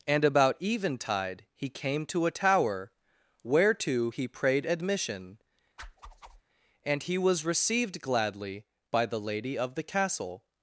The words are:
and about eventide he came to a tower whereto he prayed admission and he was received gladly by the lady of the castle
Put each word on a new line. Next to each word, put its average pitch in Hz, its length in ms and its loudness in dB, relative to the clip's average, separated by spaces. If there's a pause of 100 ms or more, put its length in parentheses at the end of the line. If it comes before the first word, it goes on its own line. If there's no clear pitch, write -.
and 147 180 4
about 139 360 6
eventide 120 920 -2
he 139 160 -6
came 143 380 -4
to 165 180 0
a 165 60 2
tower 131 640 0 (520)
whereto 135 680 2
he 127 180 -4
prayed 135 380 0
admission 156 720 -4 (1400)
and 143 180 -2
he 180 160 -2
was 180 280 2
received 180 560 -2
gladly 104 640 -2 (240)
by 117 160 2
the 110 140 -4
lady 110 380 -4
of 127 160 -2
the 160 100 -6
castle 107 600 -4 (180)